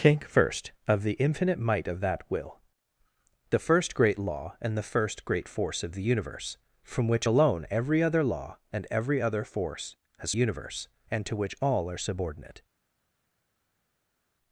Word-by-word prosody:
Think 150 -1 +7
first - - +3 0.2
of 105 -1 +4
the 105 -1 +1
infinite 155 +6 +2
might 110 -3 +1
of 90 0 -3
that 95 -1 -1
will; - - -5 0.9
the - - +4
first 170 +2 +4
great 105 -2 +5
law 100 0 -5
and 115 -2 -2
the 105 - 0
first 105 0 -1
great - - -1
force - - -3
of 85 - -5
the 95 +2 -7
universe, 110 -7 -1 0.2
from 120 - -2
which 115 0 +2
alone 115 - +5
every 130 +10 +2
other 165 -1 +4
law 125 - -3
and - - -5
every 130 +5 +1
other 110 -2 0
force - - -6 0.2
has - - -3
universe, 110 -2 -1 0.2
and 110 -2 -1
to 115 - -3
which 100 -2 -3
all 125 -11 +1
are 90 - -7
subordinate. 90 -5 -5
110 Hz, 160 wpm, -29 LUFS, 100-140 Hz, 0.9 s, Think